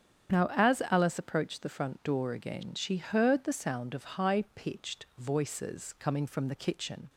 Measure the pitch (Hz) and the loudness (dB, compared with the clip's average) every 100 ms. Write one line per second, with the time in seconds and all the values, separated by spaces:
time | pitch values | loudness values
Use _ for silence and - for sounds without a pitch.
0 | _ _ - 180 180 202 226 262 - 185 | _ _ 0 4 4 6 6 6 4 4
1 | 175 - - 160 147 - - - 139 - | 4 2 -2 -2 -2 -6 -8 -4 -6 -4
2 | - 139 127 120 - - - - - 185 | -2 0 0 -4 -6 -8 -8 -8 -4 -4
3 | - 220 240 277 302 - - 123 123 135 | 0 4 4 4 0 -4 -4 -4 -4 -8
4 | - - 190 202 208 - - - - - | -8 -2 2 2 -2 -8 -8 -8 -12 -14
5 | - - 123 147 143 - 98 - - - | -16 -10 -2 0 -2 -4 -8 -8 -12 -4
6 | - 143 147 - 135 139 - - - 104 | -2 -2 -2 -4 -4 -2 -4 -4 -8 -10
7 | - | -14